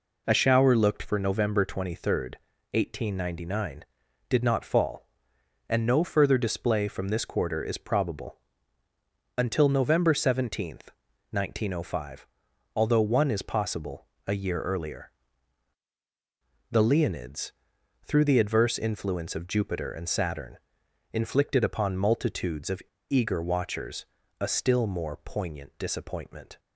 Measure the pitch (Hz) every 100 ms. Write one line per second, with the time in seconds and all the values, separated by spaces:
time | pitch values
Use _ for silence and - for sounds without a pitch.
0 | _ _ - 113 135 131 135 120 107 -
1 | - 104 98 98 104 101 95 - 92 82
2 | 104 85 64 - _ _ _ 113 - -
3 | 110 95 90 85 85 104 95 69 - _
4 | _ _ _ 123 120 110 - 117 78 -
5 | _ _ _ _ _ _ _ 117 113 131
6 | 175 156 143 131 120 - 120 110 104 -
7 | 98 107 - 107 87 80 76 - - 104
8 | 90 76 - - _ _ _ _ _ _
9 | _ _ _ - 123 - 143 139 127 165
10 | 165 147 135 123 127 - 87 58 - _
11 | _ _ _ 104 98 - 104 90 82 85
12 | 73 65 - _ _ _ _ - 110 117
13 | 107 123 151 101 - 113 101 87 76 69
14 | _ _ - 104 95 87 82 95 78 65
15 | - _ _ _ _ _ _ _ _ _
16 | _ _ _ _ _ _ _ 113 110 151
17 | 139 78 62 73 - _ _ _ _ _
18 | - 147 147 127 104 110 117 - 110 107
19 | 101 87 82 85 90 107 101 87 69 53
20 | 85 - 87 82 62 - _ _ _ _
21 | _ - 113 135 143 131 107 - 101 92
22 | 101 117 - - 90 78 76 92 - _
23 | _ 135 113 87 85 90 90 - 62 -
24 | - _ _ _ 98 - - 123 110 90
25 | 80 71 - 110 90 73 69 _ 90 -
26 | - 87 - 76 73 - _